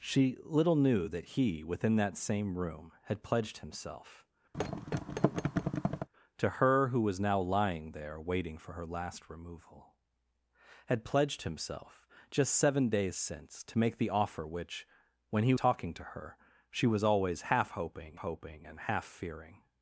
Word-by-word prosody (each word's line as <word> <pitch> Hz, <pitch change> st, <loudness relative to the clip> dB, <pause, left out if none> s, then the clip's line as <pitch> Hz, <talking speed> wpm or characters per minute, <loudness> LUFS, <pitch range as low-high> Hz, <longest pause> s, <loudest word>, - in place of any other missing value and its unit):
She 135 Hz, -2 st, +4 dB
little 165 Hz, +2 st, +4 dB
knew 135 Hz, -8 st, +5 dB
that 85 Hz, -3 st, -8 dB
he, 105 Hz, -, +2 dB
within 90 Hz, +7 st, +1 dB
that 100 Hz, -2 st, +1 dB
same 105 Hz, -4 st, -2 dB
room, 80 Hz, -2 st, -6 dB
had -, -, -4 dB
pledged 115 Hz, -1 st, -1 dB
himself, 75 Hz, -, -12 dB, 2.1 s
to -, -, -1 dB
her 135 Hz, 0 st, +7 dB
who 125 Hz, -1 st, +2 dB
was 100 Hz, -4 st, +1 dB
now 100 Hz, -1 st, +2 dB
lying 90 Hz, -4 st, 0 dB
there 75 Hz, +1 st, -10 dB
waiting 85 Hz, -1 st, -3 dB
for 80 Hz, +3 st, -14 dB
her 85 Hz, 0 st, -9 dB
last 85 Hz, 0 st, -8 dB
removal 85 Hz, 0 st, -17 dB, 0.9 s
had 125 Hz, -3 st, +1 dB
pledged 140 Hz, +4 st, +2 dB
himself, 80 Hz, -, -8 dB, 0.2 s
just 140 Hz, -3 st, +3 dB
seven 140 Hz, -5 st, +5 dB
days 100 Hz, -4 st, +1 dB
since, -, -, -6 dB
to -, -, -4 dB
make 115 Hz, 0 st, +3 dB
the 110 Hz, -4 st, 0 dB
offer 100 Hz, -6 st, 0 dB
which, 85 Hz, +1 st, -8 dB, 0.4 s
when 105 Hz, -, +2 dB
he 130 Hz, +2 st, +6 dB
talking 125 Hz, -10 st, +2 dB
to -, -, -13 dB
her, -, -, -13 dB, 0.3 s
she 125 Hz, -, +2 dB
was 110 Hz, -2 st, +2 dB
always 95 Hz, -7 st, +2 dB
half -, -, +4 dB
hoping 80 Hz, 0 st, -8 dB
hoping 75 Hz, -1 st, -9 dB
and -, -, -15 dB
half -, -, -1 dB
fearing! -, -, -12 dB
100 Hz, 150 wpm, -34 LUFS, 85-120 Hz, 2.1 s, her